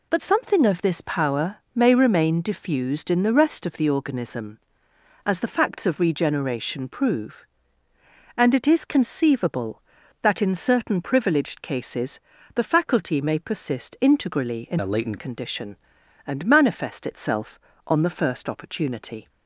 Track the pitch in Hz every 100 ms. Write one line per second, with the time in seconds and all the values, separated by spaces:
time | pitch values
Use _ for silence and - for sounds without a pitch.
0 | _ 330 - 415 - 381 233 180 196 175
1 | - - 151 139 170 214 _ 240 240 247
2 | 262 185 160 165 170 202 - 135 127 147
3 | - 175 208 247 208 - 175 - 151 139
4 | 139 127 117 120 107 107 _ _ _ _
5 | _ _ - 185 240 - 311 - 196 156
6 | 175 151 160 147 135 120 - 135 131 -
7 | 269 131 104 - _ _ _ _ _ _
8 | _ _ _ - 240 254 294 320 - 277
9 | 240 - 320 269 165 131 113 - _ _
10 | _ _ 214 190 190 185 - 247 - 190
11 | - 254 220 147 135 - - 135 - 123
12 | 131 - _ _ _ - 220 339 - 226
13 | - 147 147 156 - 220 - 131 - -
14 | 269 294 175 151 120 117 123 170 95 107
15 | 117 101 135 120 120 - 107 101 _ _
16 | _ _ - 139 185 302 294 - 127 -
17 | - - - 110 - - _ _ - 156
18 | 170 - 147 123 - 110 - - 147 117
19 | - 110 _ _